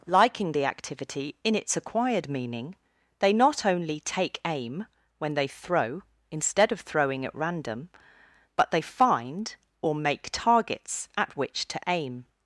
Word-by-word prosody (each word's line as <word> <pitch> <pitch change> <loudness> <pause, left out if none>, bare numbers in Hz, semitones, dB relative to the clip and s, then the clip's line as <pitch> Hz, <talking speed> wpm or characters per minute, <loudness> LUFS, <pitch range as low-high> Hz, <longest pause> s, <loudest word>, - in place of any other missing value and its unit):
Liking 190 -1 +5
the 145 -1 +1
activity 140 0 -5
in 220 0 +3
its 205 -4 +1
acquired 220 +2 0
meaning, 125 +3 -6 0.4
they 195 0 +6
not 255 +2 +5
only 170 -5 +1
"take 180 +2 -2
aim" 155 - -4 0.3
when 150 -2 -3
they 145 -1 +2
throw 170 +6 -1 0.3
instead 195 +8 +4
of 215 -7 -3
throwing 135 -3 0
at 130 - -6
random, 155 -2 -5 0.6
but - - +4
they - - +3
find 210 - +1 0.2
or 160 - +1
make 145 -2 -1
targets 235 -1 +2
at - - -1
which - - -2
to - - -5
aim. 140 -9 -2
160 Hz, 145 wpm, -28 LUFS, 140-195 Hz, 0.6 s, they